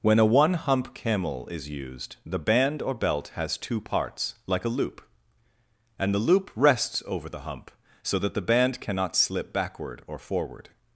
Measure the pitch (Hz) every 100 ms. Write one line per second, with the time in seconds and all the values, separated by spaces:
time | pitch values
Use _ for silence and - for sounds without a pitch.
0 | 107 110 110 123 156 175 - 131 127 -
1 | 117 104 85 65 - 85 71 71 67 65
2 | - - - 87 73 113 139 151 117 117
3 | 92 76 - - 80 - - 113 - 95
4 | 67 - - - - 92 117 127 120 -
5 | _ _ _ _ _ _ _ _ _ -
6 | 98 101 120 190 190 - 147 120 - -
7 | - 92 78 73 76 69 - _ _ _
8 | - 98 98 104 92 120 127 - - 95
9 | 92 - - 95 - 98 90 - 73 60
10 | - 76 - 95 73 55 - _ _